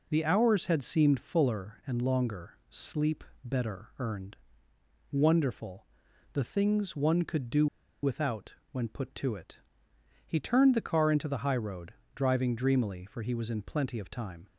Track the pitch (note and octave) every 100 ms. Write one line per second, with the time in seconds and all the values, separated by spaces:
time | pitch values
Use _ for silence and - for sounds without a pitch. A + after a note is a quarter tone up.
0 | _ D3+ D3+ F#3+ A#3 G3+ - D#3+ - D#3+
1 | D3 C3+ - E3+ C3+ G#2+ F#2+ - - A#2+
2 | B2 C3 A#2+ G2 E2+ _ _ - - D#3
3 | D3+ D3+ - - B2 B2+ A2+ F#2+ G#2+ -
4 | A#2+ G2+ F#2+ - - - _ _ _ _
5 | _ C#3 D#3 E3 C#3 - G#2 F#2+ _ _
6 | _ _ _ C#3+ B2+ G3+ G3+ G#3 G3 D3
7 | D3 E3+ E3+ D#3 A#2+ D3 D3+ _ _ _
8 | C#3 - C#3+ A2 - - _ C3 A#2 -
9 | C3 - C3+ G2+ - - _ _ _ _
10 | _ _ _ D#3+ - B3+ C4+ A#3 - D#3+
11 | D#3 D3+ D3 C3 C#3 B2+ G#2+ F#2 E2+ -
12 | _ - C3 B2+ B2+ A#2 C3 C3+ A2 F#2
13 | F#2 - A2 A#2 A2 A2 - D3+ C3+ A#2
14 | F#2+ - G#2 E2+ -